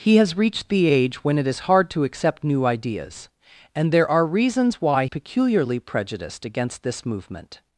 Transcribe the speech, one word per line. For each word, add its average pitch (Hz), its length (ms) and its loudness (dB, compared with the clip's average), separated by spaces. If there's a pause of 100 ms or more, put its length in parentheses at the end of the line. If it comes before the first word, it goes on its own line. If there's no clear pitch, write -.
He 214 140 6
has 208 200 4
reached 208 340 -2
the 190 180 2
age 131 360 2
when 147 140 0
it 143 80 0
is 135 240 -4
hard 190 220 4
to 156 120 -2
accept - 400 -4
new 139 220 0
ideas, 117 640 -6 (460)
and 156 160 -2
there 165 180 2
are 165 160 2
reasons 240 560 0
why 143 240 2
peculiarly 147 720 -2
prejudiced 101 640 -8
against 120 380 -6
this - 240 -8
movement. 95 560 -10 (160)